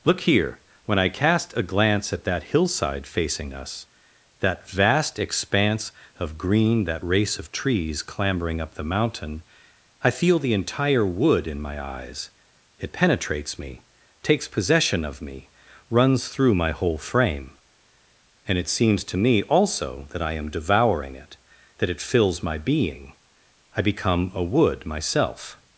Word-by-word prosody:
Look - - +3
here! - - +2 0.3
when 105 - 0
I 95 -1 +4
cast 170 - +1
a - - +1
glance 105 +2 +1
at - - -5
that 90 -3 -2
hillside 85 - 0
facing 70 -1 -3
us, 65 -1 -10 0.5
that - - -1
vast - - +2
expanse 105 +2 0 0.3
of 80 0 -7
green, 110 +3 +2
that 80 0 -5
race 100 +4 +1
of - - -13
trees 85 - -1
clambering 85 -5 -3
up 80 - -9
the - - -8
mountain, 80 -3 -3 0.6
I - - +5
feel 170 +8 +3
the 130 -6 0
entire 125 +5 +1
wood 85 -3 +2
in 75 -2 -7
my 75 0 -8
eyes; 65 -3 -9 0.5
it - - -9
penetrates 75 -1 0
me, 65 -3 -13 0.4
takes 150 -1 +2
possession 160 - +2
of 75 -1 -9
me, 70 -2 -13 0.4
runs 125 +1 +4
through 130 -5 +3
my 80 -2 +1
whole 80 0 -2
frame; 70 -3 -1 0.9
and 95 - +1
it 90 - -3
seems 105 -5 +3
to 100 - -6
me 110 0 +4
also 145 - +1
that 90 - -7
I 80 -1 -2
am 75 -1 -6
devouring 80 - +1
it, 65 - -19 0.4
that - - 0
it 90 -1 -4
fills 100 -8 +2
my 80 - -4
being 75 - -2 0.6
I - - +1
become 95 -3 0
a 90 - -3
wood 85 - +2
myself!" 75 0 -2
95 Hz, 155 wpm, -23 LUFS, 80-110 Hz, 0.9 s, I